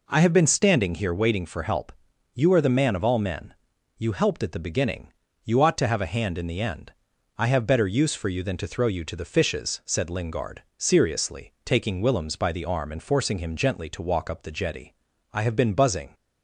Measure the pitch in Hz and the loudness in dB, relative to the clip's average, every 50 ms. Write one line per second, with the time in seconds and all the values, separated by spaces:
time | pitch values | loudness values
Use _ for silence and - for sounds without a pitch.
0 | _ _ - 151 170 185 165 185 165 139 - - - 202 185 131 101 87 85 78 | _ _ 4 4 4 6 6 6 4 4 4 4 4 4 6 4 2 0 0 -2
1 | 104 90 85 92 110 117 110 95 90 - - 85 80 - 98 71 - - - _ | -2 -2 0 2 2 2 2 0 -2 -6 -6 -6 -2 -2 -2 -2 -4 -8 -20 _
2 | _ _ _ _ _ _ _ 117 139 180 185 170 139 131 123 131 139 127 104 87 | _ _ _ _ _ _ _ 2 4 6 6 6 4 4 4 4 2 2 0 0
3 | 92 117 127 113 104 95 80 - - - - _ _ _ _ _ _ _ _ _ | 0 2 2 2 0 -2 -4 -6 -10 -16 -20 _ _ _ _ _ _ _ _ _
4 | 113 113 98 - 196 214 - - - 85 - 87 80 85 82 131 139 110 - 57 | -4 -4 0 2 0 0 0 0 -6 -4 -4 -6 -8 -4 -2 -2 -2 -2 -4 -6
5 | - - _ _ _ _ _ _ _ 113 113 127 147 160 160 - 147 107 117 101 | -12 -20 _ _ _ _ _ _ _ 0 4 4 4 4 4 2 0 0 0 -2
6 | 98 78 95 113 117 98 85 90 85 85 85 92 110 110 82 - - - _ _ | -2 -4 -2 -4 -2 -2 -4 -4 -6 -6 -6 -4 -4 -6 -6 -8 -14 -20 _ _
7 | _ _ _ _ _ _ _ - 113 123 135 131 113 98 135 120 107 92 98 127 | _ _ _ _ _ _ _ -2 0 2 2 2 2 2 2 2 2 2 2 2
8 | 156 151 - - - 101 90 90 90 95 90 82 101 87 - - 123 117 95 87 | 0 0 -2 -4 -4 -4 -2 -2 -4 -4 -4 -4 -6 -6 -2 -2 0 0 0 -4
9 | 80 - - 78 85 - - 165 151 - - 76 58 - - - _ - - - | -6 -8 -8 -10 -10 -2 0 0 2 2 -2 -4 -6 -6 -8 -8 _ -4 -2 -2
10 | 90 78 87 92 87 82 78 73 62 - - - _ _ _ _ - - 185 170 | -2 -2 -4 -6 -6 -4 -6 -6 -8 -8 -12 -16 _ _ _ _ 0 2 4 4
11 | 120 82 73 - - - - 69 - - _ _ _ - 131 120 - 113 95 90 | 4 4 0 -4 -4 -6 -8 -12 -16 -18 _ _ _ 0 0 0 0 -2 -4 0
12 | 101 131 131 92 78 76 - - 95 90 82 90 78 85 92 80 73 76 78 85 | 0 0 0 0 -2 -4 -4 -2 -2 -2 -2 -4 -4 -4 -4 -4 -4 -6 -8 -10
13 | - - 143 139 - - 110 90 85 82 82 78 - 135 117 - 82 78 - - | -4 -2 -2 0 0 -2 -4 -4 -4 -6 -4 0 0 -2 -2 -2 -8 -10 -8 -8
14 | 87 85 87 80 - - 85 - - 82 78 - 92 82 73 64 64 - _ _ | -2 -2 -2 -2 -2 -4 -10 -8 -10 -12 -6 -6 -6 -6 -6 -8 -14 -18 _ _
15 | _ _ _ _ _ _ - 107 107 120 110 113 123 110 95 135 135 131 107 85 | _ _ _ _ _ _ -6 -2 -2 0 2 2 2 2 4 4 2 2 2 -4
16 | 69 67 - _ _ _ _ _ | -8 -10 -18 _ _ _ _ _